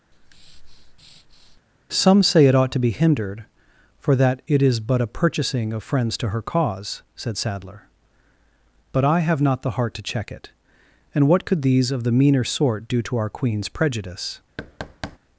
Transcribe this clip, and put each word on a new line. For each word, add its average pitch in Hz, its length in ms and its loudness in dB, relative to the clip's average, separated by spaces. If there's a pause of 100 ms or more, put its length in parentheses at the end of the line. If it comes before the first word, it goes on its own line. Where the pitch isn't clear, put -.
(1900)
"Some 190 320 6
say 160 220 6
it 131 100 4
ought 131 160 2
to 123 140 0
be 117 60 2
hindered, 110 520 0 (560)
for 139 160 2
that 131 320 2
it 143 140 2
is 131 180 2
but 117 220 -2
a 117 60 0
purchasing 127 680 -2
of 110 100 -6
friends 120 360 -2
to 107 140 -4
her 110 120 -4
cause," 101 580 -4 (140)
said 107 220 -8
Sadler; 98 460 -8 (1080)
"but 131 140 0
I 160 160 2
have 156 200 0
not 135 220 2
the 113 160 -4
heart 113 160 -4
to 104 80 -12
check - 300 -8
it, - 180 -18 (640)
and 143 140 4
what 185 160 4
could 165 180 0
these 131 300 2
of 123 100 -6
the 120 80 0
meaner 135 320 4
sort 113 460 -2
do 120 140 0
to - 120 -6
our 107 140 -2
Queen's 107 400 -4
prejudice? 110 720 -6 (1000)